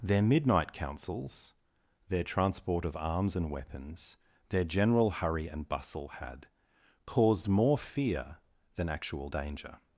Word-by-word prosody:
Their 100 0 +4
midnight 120 - +5
councils, 70 - -6 0.6
their 90 -3 0
transport 95 -2 0
of 80 -2 -4
arms 85 +5 -1
and 85 -4 -2
weapons, 75 +3 -7 0.3
their 95 -1 +2
general 105 +6 +4
hurry 80 -2 -2
and 75 -2 -9
bustle 70 - -4
had, - - -12 0.6
caused 110 -6 +4
more 110 +9 +5
fear 140 -4 -3 0.4
than 90 -2 -3
actual 70 -2 -4
danger. 70 +1 -7
90 Hz, 125 wpm, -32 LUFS, 80-100 Hz, 0.6 s, midnight